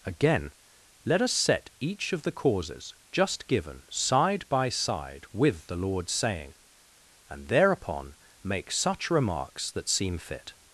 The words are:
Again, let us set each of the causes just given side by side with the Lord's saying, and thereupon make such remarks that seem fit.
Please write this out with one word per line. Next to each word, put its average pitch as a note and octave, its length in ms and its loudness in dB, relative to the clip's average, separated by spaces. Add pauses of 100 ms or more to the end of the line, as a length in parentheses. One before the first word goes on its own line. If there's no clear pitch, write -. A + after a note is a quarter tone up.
Again, F#2+ 460 2 (540)
let E3 160 4
us B3 120 2
set - 360 2 (100)
each F#3+ 340 -4
of E3 100 -6
the E3 80 -2
causes E2 640 -2 (180)
just - 360 0
given D2 420 -2
side E3+ 600 2
by C3 200 2
side C#2+ 640 -4
with G2+ 340 2
the F2 80 -6
Lord's F#2 360 -2
saying, E2 420 -2 (760)
and C#2+ 200 -12
thereupon G2+ 680 2 (280)
make F#2+ 280 -4
such - 400 -2
remarks F#2+ 600 0
that - 180 -6
seem F#2 280 0
fit. - 360 -10 (200)